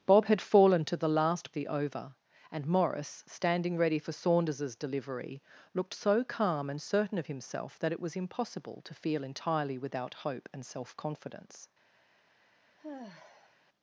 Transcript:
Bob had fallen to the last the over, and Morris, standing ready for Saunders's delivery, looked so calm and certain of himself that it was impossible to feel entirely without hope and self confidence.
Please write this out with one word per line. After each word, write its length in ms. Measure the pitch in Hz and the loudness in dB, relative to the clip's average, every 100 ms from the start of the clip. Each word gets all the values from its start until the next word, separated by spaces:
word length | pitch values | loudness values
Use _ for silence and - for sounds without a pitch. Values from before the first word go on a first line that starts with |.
Bob 200 | - 202 | 8 8
had 160 | 208 208 | 8 2
fallen 440 | - 208 190 175 | 6 8 8 6
to 120 | 151 160 | 2 0
the 120 | 156 | 2
last 440 | 156 160 170 - | 4 2 0 -4
the 140 | 151 143 | -8 -4
over, 480 | 147 143 123 127 131 _ _ - | -2 -2 -4 -10 -16 _ _ -10
and 140 | 156 143 | -6 0
Morris, 580 | 185 170 - 147 - - | 2 2 0 -8 -14 -18
standing 520 | - 175 175 175 170 | -2 0 0 0 2
ready 200 | 165 156 | 2 2
for 140 | - | -4
Saunders's 640 | 151 175 170 165 131 143 117 | -2 2 4 2 -2 -6 -6
delivery, 680 | 139 139 123 123 - 135 _ - - | -6 -4 -6 -8 -8 -12 _ -20 -8
looked 200 | 185 185 | -6 -6
so 280 | - 208 214 | -2 2 2
calm 460 | 254 - 202 151 139 | 2 0 0 2 -2
and 140 | 147 | -6
certain 360 | - 202 208 196 | 0 0 2 -2
of 100 | 151 | -4
himself 520 | 135 - - 131 - | -8 -6 -8 -8 -4
that 120 | 160 | -2
it 80 | 165 | -2
was 160 | 170 190 | -4 -4
impossible 680 | 185 - 233 170 120 120 | -6 -4 -4 -6 -10 -14
to 100 | - | -14
feel 300 | 147 160 151 | -6 -2 -2
entirely 540 | 135 135 - 160 143 131 | -4 -6 -2 0 0 -4
without 380 | 135 131 127 - | -6 -6 -6 -6
hope 340 | 151 127 - | -6 -6 -10
and 140 | 139 127 | -14 -12
self 300 | 135 123 - | -12 -12 -8
confidence. 760 | 151 151 131 - - - - _ _ _ _ _ _ _ _ _ _ _ 302 277 220 165 - - _ _ _ _ | -8 -8 -12 -14 -18 -20 -20 _ _ _ _ _ _ _ _ _ _ _ -14 -14 -14 -18 -20 -20 _ _ _ _